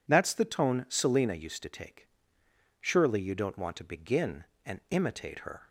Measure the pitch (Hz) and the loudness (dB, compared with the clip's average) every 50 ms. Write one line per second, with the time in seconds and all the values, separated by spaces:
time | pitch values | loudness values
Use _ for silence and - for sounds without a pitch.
0 | _ - 147 170 202 - - - 220 - - - 156 131 127 127 127 - - - | _ 6 6 6 6 4 0 0 -2 0 2 2 2 2 2 0 -2 -4 -4 0
1 | - 131 123 135 131 110 87 80 78 82 - - - 78 - - 101 - _ - | 2 4 4 4 2 2 -2 -6 -8 -10 -12 -10 -12 -12 -12 -12 -14 -16 _ -20
2 | _ _ _ _ _ _ _ _ _ _ _ _ _ _ _ _ - - - 185 | _ _ _ _ _ _ _ _ _ _ _ _ _ _ _ _ -6 2 4 6
3 | 165 131 107 101 92 95 98 92 104 98 - - 92 85 87 - 90 82 85 76 | 6 6 4 0 0 -2 -2 -2 -2 -4 -4 -4 -6 -6 -6 -8 -12 -12 -12 -12
4 | 80 - 120 160 175 104 73 71 - _ _ _ _ - 98 - _ _ - 180 | -4 -2 0 0 0 -2 -6 -10 -14 _ _ _ _ -12 -12 -12 _ _ 0 0
5 | 185 123 - - - 76 76 - - 73 73 - - _ | 0 0 -4 -6 -12 -12 -12 -10 -12 -12 -12 -12 -16 _